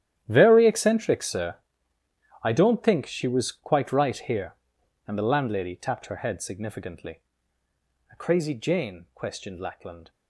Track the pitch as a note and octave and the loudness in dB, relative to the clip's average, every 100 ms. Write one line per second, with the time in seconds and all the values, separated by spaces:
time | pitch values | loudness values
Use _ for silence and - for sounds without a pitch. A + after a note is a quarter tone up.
0 | _ _ - A2 G#3+ A3+ A3+ A3 G#3+ A3+ | _ _ 2 6 8 8 6 4 0 0
1 | - B2+ - F#2+ F2 - _ _ _ _ | 0 -2 -2 -4 -6 -8 _ _ _ _
2 | _ _ _ - A2+ A#2 G#3+ A#3 - E3+ | _ _ _ -6 -2 4 4 4 2 0
3 | - - C3 B2+ - - - D3 C3 C3+ | -2 -6 -2 0 -2 -10 0 0 2 0
4 | C#3+ A2 - A2 F2 _ _ _ _ _ | 0 -4 -4 -4 -6 _ _ _ _ _
5 | - G#2 G#2+ C#3+ B2+ G#2 F2+ F2+ - A#2+ | -10 -4 -2 0 -2 -4 -6 -8 -8 -8
6 | - G2 A#2+ F#2+ - F#2+ A2 G#2+ F#2+ F2 | -8 -8 -6 -8 -10 -8 -8 -8 -12 -14
7 | E2 D#2+ _ _ _ _ _ _ _ _ | -16 -16 _ _ _ _ _ _ _ _
8 | _ - - F3 D3+ A#2+ D3 F3+ A#2 F2 | _ -12 -2 -2 -2 -6 -2 -2 -4 -12
9 | E2+ _ G#2+ - G2+ F2+ F2+ - F#2+ E2+ | -20 _ -10 -10 -14 -10 -10 -10 -18 -18
10 | E2 _ | -20 _